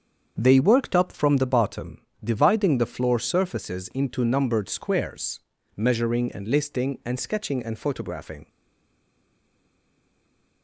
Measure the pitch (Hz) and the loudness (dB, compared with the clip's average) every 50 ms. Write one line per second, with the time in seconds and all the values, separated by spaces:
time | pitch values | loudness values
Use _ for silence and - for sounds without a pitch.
0 | _ _ _ _ _ _ _ - 113 127 135 131 139 185 233 277 - - - 180 | _ _ _ _ _ _ _ 2 6 6 6 6 6 6 4 4 2 2 0 0
1 | 185 - - - - 147 147 131 135 127 127 120 107 - - - - 85 78 - | 0 0 -2 -2 2 2 2 2 2 2 2 2 2 0 -2 -10 -10 -10 -12 -16
2 | _ _ _ _ - 107 113 104 143 170 220 214 208 180 143 120 117 - - - | _ _ _ _ -4 -4 2 4 4 4 4 2 2 2 2 2 0 -2 0 -2
3 | 127 123 123 117 - - - 180 190 180 - 107 - - 92 92 92 - - 131 | 0 2 2 0 0 0 0 0 0 0 -4 -8 -6 -4 -6 -6 -6 -6 -4 -4
4 | 143 135 - 127 120 117 123 139 139 120 113 110 98 - - - - - 196 165 | -4 -2 0 0 0 2 2 0 0 2 0 0 0 -2 -8 -8 -4 -2 -2 -2
5 | 101 76 - - - - - - _ _ _ _ _ _ _ - 110 123 123 113 | -2 -4 -8 -8 -8 -8 -8 -12 _ _ _ _ _ _ _ -2 0 0 2 2
6 | 117 117 117 120 123 - - 104 98 104 131 151 147 - - 127 127 135 139 - | 0 0 0 0 0 -2 -4 -6 -2 0 0 0 0 -2 -4 -2 -2 -2 -4 -6
7 | _ 117 123 127 - - 208 208 - - 143 127 123 113 110 - - 147 135 - | _ -6 -6 -6 -4 -4 -6 -6 -4 -4 -4 -4 -4 -4 -8 -4 -4 -4 -4 -4
8 | 107 - 85 78 - - 82 73 73 _ _ _ _ _ _ _ _ _ _ _ | -6 -6 -8 -8 -10 -12 -14 -14 -14 _ _ _ _ _ _ _ _ _ _ _
9 | _ _ _ _ _ _ _ _ _ _ _ _ _ _ _ _ _ _ _ _ | _ _ _ _ _ _ _ _ _ _ _ _ _ _ _ _ _ _ _ _
10 | _ _ _ _ _ _ _ _ _ _ _ _ | _ _ _ _ _ _ _ _ _ _ _ _